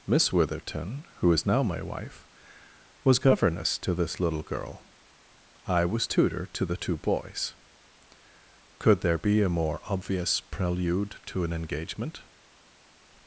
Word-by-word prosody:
Miss -, -, +4 dB
Witherton, 105 Hz, -, -2 dB
who 90 Hz, -, +4 dB
is 80 Hz, -, +2 dB
now -, -, +4 dB
my -, -, -2 dB
wife, -, -, -9 dB, 0.8 s
was 130 Hz, -2 st, +6 dB
governess 130 Hz, -10 st, +3 dB
to -, -, -1 dB
this 85 Hz, -2 st, -2 dB
little 80 Hz, -3 st, 0 dB
girl. -, -, -7 dB, 0.8 s
I 90 Hz, -2 st, +2 dB
was 115 Hz, +7 st, 0 dB
tutor 90 Hz, +2 st, +2 dB
to 95 Hz, 0 st, -3 dB
the 85 Hz, 0 st, -3 dB
two 90 Hz, -, -2 dB
boys. 75 Hz, -, -2 dB, 1.2 s
Could -, -, +5 dB
there 85 Hz, -1 st, +2 dB
be 105 Hz, +4 st, +3 dB
a 100 Hz, -, +3 dB
more 80 Hz, -3 st, -1 dB
obvious 95 Hz, -2 st, 0 dB
prelude 90 Hz, +2 st, -2 dB
to 90 Hz, -, -3 dB
an 85 Hz, -, -2 dB
engagement? 80 Hz, -1 st, -5 dB
90 Hz, 135 wpm, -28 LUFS, 85-95 Hz, 1.2 s, was